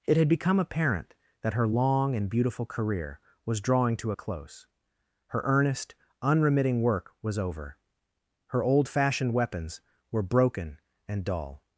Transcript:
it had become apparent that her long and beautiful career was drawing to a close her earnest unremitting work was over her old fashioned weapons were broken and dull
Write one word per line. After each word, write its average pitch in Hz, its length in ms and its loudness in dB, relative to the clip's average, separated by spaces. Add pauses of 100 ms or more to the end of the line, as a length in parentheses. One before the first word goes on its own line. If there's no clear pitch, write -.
it 151 100 4
had 160 100 4
become 175 320 2
apparent 151 560 -2 (260)
that 110 120 -2
her 117 140 2
long 135 480 0
and 101 140 -2
beautiful 120 360 -2
career 95 540 -4 (260)
was 110 160 -2
drawing 123 360 2
to 110 140 -4
a 104 60 -2
close - 520 -10 (600)
her - 160 -4
earnest 139 520 0 (260)
unremitting 139 600 2
work 113 300 0 (100)
was 107 160 -2
over 80 400 -4 (720)
her 127 160 -2
old 139 240 2
fashioned 135 460 0
weapons 92 480 -4 (300)
were 110 120 -2
broken 95 560 0 (280)
and 101 180 -4
dull 78 380 -6 (140)